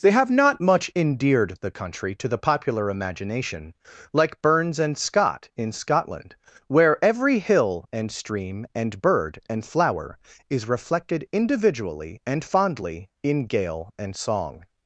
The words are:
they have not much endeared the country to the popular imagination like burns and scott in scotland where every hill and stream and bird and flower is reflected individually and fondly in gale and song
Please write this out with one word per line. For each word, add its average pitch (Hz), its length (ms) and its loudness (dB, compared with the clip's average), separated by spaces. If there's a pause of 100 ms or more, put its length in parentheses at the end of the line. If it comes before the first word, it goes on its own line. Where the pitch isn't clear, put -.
they 196 80 6
have 247 220 4
not 277 280 4
much 180 360 4
endeared 135 680 2
the 98 80 -6
country 95 460 -8
to - 120 -6
the 110 120 -2
popular 113 500 0
imagination 98 840 -6 (380)
like 156 280 0
burns 160 380 2
and 151 180 0
scott - 580 -2
in 110 160 -4
scotland - 640 -4 (320)
where 156 400 4
every 240 320 2
hill 123 560 2
and 110 180 -4
stream 98 640 -6
and 110 300 -4
bird 101 480 0
and 113 160 -4
flower 98 520 -2 (320)
is 117 200 -4
reflected 160 640 -2
individually 123 920 -2
and 147 200 -2
fondly 98 680 -2 (140)
in 143 240 0
gale 90 500 -4
and 98 180 -8
song 92 520 -6 (180)